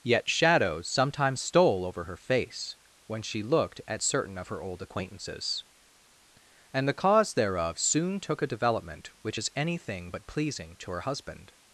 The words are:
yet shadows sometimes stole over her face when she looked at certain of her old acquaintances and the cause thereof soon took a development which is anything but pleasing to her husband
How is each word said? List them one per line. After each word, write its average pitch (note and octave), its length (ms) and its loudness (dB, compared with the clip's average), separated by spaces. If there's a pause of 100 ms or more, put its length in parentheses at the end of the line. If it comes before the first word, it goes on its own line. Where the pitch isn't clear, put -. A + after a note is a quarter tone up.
yet A#2 260 4
shadows A2 580 4
sometimes C3+ 540 0
stole A#2 460 6
over F2 200 -6
her F2 100 -8
face - 600 -2 (300)
when A2 160 -6
she G#2+ 200 -6
looked A#2+ 460 0
at G#2+ 140 -6
certain G2 360 -2
of F2+ 100 -8
her F2+ 140 -8
old F#2 200 -8
acquaintances - 840 -6 (1080)
and C3+ 160 2
the C#3 60 2
cause G#3 400 4
thereof F2+ 440 2
soon F3+ 420 2
took - 220 -4
a D3 60 0
development G2+ 640 -2 (100)
which A2+ 180 -4
is - 180 -4
anything C3 560 -4
but F#2 180 -10
pleasing C3 520 -6
to - 120 -12
her F2 100 -4
husband D#2+ 520 -8 (200)